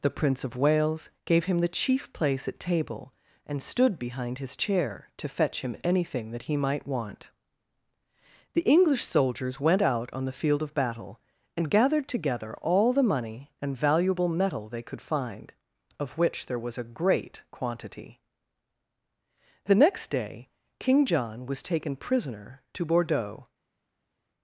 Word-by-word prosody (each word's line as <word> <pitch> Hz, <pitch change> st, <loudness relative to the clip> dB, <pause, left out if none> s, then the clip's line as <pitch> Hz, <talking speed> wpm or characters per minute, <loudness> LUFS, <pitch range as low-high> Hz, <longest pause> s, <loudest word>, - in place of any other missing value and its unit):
The 140 Hz, -, +3 dB
Prince 135 Hz, -3 st, -1 dB
of 130 Hz, -2 st, -5 dB
Wales 155 Hz, +3 st, +2 dB, 0.2 s
gave 170 Hz, 0 st, +4 dB
him 180 Hz, -2 st, +1 dB
the 175 Hz, -, +3 dB
chief 260 Hz, +10 st, 0 dB
place 135 Hz, -4 st, -1 dB
at -, -, -6 dB
table, 155 Hz, -9 st, -3 dB, 0.3 s
and 145 Hz, -2 st, -4 dB
stood 250 Hz, -, +2 dB
behind 125 Hz, 0 st, -5 dB
his 135 Hz, -1 st, -6 dB
chair 165 Hz, -, -1 dB
to -, -, -5 dB
fetch -, -, 0 dB
him 125 Hz, -2 st, -4 dB
anything 170 Hz, -11 st, 0 dB
that 120 Hz, 0 st, -7 dB
he 150 Hz, -, -2 dB
might 140 Hz, 0 st, -1 dB
want 120 Hz, -7 st, -5 dB, 1.2 s
The 335 Hz, -, +3 dB
English 320 Hz, -5 st, +6 dB
soldiers 130 Hz, 0 st, +1 dB
went 165 Hz, +7 st, +4 dB
out 120 Hz, -, +1 dB
on 130 Hz, 0 st, -4 dB
the 130 Hz, 0 st, -6 dB
field 150 Hz, -1 st, +2 dB
of 150 Hz, -1 st, -7 dB
battle, 115 Hz, -6 st, -3 dB, 0.4 s
and 170 Hz, -2 st, -1 dB
gathered 270 Hz, -, +4 dB
together 125 Hz, -, -3 dB
all 200 Hz, +9 st, +4 dB
the 265 Hz, -3 st, +4 dB
money 125 Hz, -, -4 dB
and 140 Hz, -1 st, -3 dB
valuable 175 Hz, +6 st, +2 dB
metal 165 Hz, -, -1 dB
they 115 Hz, +1 st, -6 dB
could -, -, -11 dB
find, -, -, -5 dB, 0.5 s
of 145 Hz, 0 st, -6 dB
which 170 Hz, 0 st, +1 dB
there 125 Hz, -2 st, -3 dB
was 120 Hz, +1 st, -6 dB
a 120 Hz, -, -3 dB
great 120 Hz, +12 st, -1 dB
quantity. -, -, -8 dB, 1.5 s
The 200 Hz, -, +6 dB
next 295 Hz, -, +5 dB
day -, -, -4 dB, 0.3 s
King 275 Hz, +2 st, +5 dB
John 125 Hz, -, -1 dB
was 135 Hz, +1 st, -2 dB
taken 155 Hz, -4 st, -2 dB
prisoner 130 Hz, -, -4 dB
to 175 Hz, -, -2 dB
Bordeaux. 165 Hz, -10 st, 0 dB
145 Hz, 155 wpm, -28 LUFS, 125-180 Hz, 1.5 s, English